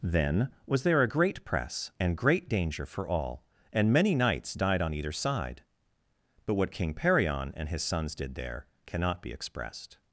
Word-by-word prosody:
Then 85 - +2 0.2
was 135 -2 +1
there 165 -5 +6
a 130 - +6
great 170 - +1
press - - -3
and 85 -2 +1
great 165 - +3
danger 90 - -1
for - - -7
all, 60 -1 -3 0.3
and 110 +1 +4
many 185 +5 +6
knights 125 -3 +2
died 95 -1 +2
on 80 -2 -1
either 75 0 -4
side: 75 - -3 0.8
but 105 - 0
what 95 -1 +1
King 80 -4 -3
Perion 75 - +2
and 80 -1 -6
his 80 -3 -3
sons 80 -2 -2
did 65 -3 -7
there 60 -1 -8 0.2
cannot 90 0 -2
be - - -9
expressed. 60 -1 -9
90 Hz, 180 wpm, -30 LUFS, 75-125 Hz, 0.8 s, there